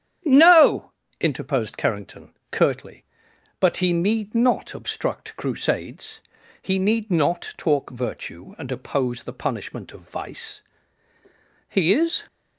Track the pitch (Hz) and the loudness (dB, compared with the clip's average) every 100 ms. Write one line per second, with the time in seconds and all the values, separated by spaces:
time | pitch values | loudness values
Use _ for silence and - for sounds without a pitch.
0 | _ _ 302 269 339 330 262 131 - _ | _ _ 4 6 8 8 6 2 -8 _
1 | _ _ 165 135 131 135 110 - 135 104 | _ _ -2 -2 0 0 0 -2 -2 -2
2 | 101 - 78 _ _ - 151 123 - - | -10 -16 -20 _ _ 0 0 0 -12 -20
3 | _ _ _ _ _ _ 180 - 180 170 | _ _ _ _ _ _ 0 2 0 2
4 | 185 226 208 226 247 - - 127 - - | 2 0 -2 0 0 0 -8 -12 -10 -4
5 | 135 - - - 139 127 - 104 87 147 | -4 -4 -14 -6 -6 -2 -2 -2 -4 -14
6 | - - _ _ _ _ - 190 190 226 | -16 -18 _ _ _ _ -4 0 2 0
7 | 208 170 151 180 - - - 143 - 120 | 0 0 2 -2 -10 -4 0 0 -2 -6
8 | 120 - - 85 90 - 120 123 - 143 | -6 -6 -12 -14 -16 -12 -8 -8 -4 -2
9 | 127 123 - - 143 113 - 120 95 95 | -2 -4 -12 -6 -4 -4 -8 -10 -12 -16
10 | 85 - 82 - - - _ _ _ _ | -10 -10 -10 -12 -14 -16 _ _ _ _
11 | _ _ _ _ _ _ _ 202 160 247 | _ _ _ _ _ _ _ 0 2 2
12 | 330 - - _ _ | 2 -2 -10 _ _